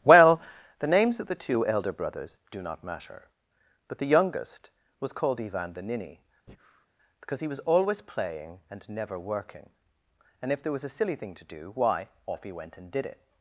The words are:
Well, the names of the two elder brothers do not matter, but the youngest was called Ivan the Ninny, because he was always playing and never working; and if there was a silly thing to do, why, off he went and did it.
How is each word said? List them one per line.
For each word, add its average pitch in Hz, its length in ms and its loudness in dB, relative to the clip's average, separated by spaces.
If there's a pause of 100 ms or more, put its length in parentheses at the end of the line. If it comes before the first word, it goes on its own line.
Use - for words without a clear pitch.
Well, 165 380 10 (380)
the 147 80 -4
names 220 320 2
of 175 80 -8
the 180 80 -4
two 117 320 -2
elder 101 240 -2
brothers 78 460 -8 (140)
do 98 100 -10
not 82 220 -10
matter, - 440 -14 (600)
but 123 100 -10
the 143 80 -6
youngest 151 640 0 (300)
was 135 120 -6
called 131 280 -4
Ivan 90 340 -8
the 90 80 -12
Ninny, 101 380 -10 (1000)
because 135 200 -8
he 156 60 -6
was 139 140 -6
always 190 400 0
playing 82 600 -8 (100)
and 101 180 -14
never 104 300 -8
working; 101 500 -10 (720)
and 127 100 -6
if 139 120 -4
there 156 100 -4
was 139 120 -6
a 139 40 -8
silly 190 260 -4
thing 98 200 -12
to 82 100 -20
do, 82 300 -16
why, 107 340 0 (180)
off 90 160 -10
he 98 100 -14
went 82 260 -14
and 90 120 -18
did 135 140 -4
it. - 160 -12 (200)